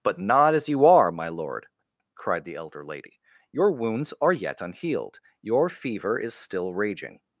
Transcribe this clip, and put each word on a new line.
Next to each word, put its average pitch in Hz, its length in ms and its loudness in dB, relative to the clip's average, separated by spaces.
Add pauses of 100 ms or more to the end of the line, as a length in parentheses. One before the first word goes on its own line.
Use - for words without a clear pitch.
"But 95 160 0
not 135 340 4
as 151 160 0
you 139 160 4
are, 151 260 8
my 82 180 -6
lord!" 73 380 -8 (480)
cried 85 300 -4
the 82 100 -12
elder 76 300 -12
lady; 73 340 -14 (320)
"your 190 200 2
wounds 117 500 -4
are 170 120 4
yet 90 280 -6
unhealed; 90 580 -6 (220)
your 131 280 0
fever 113 500 -6
is 113 160 -6
still 90 380 -4
raging! 101 480 -6 (200)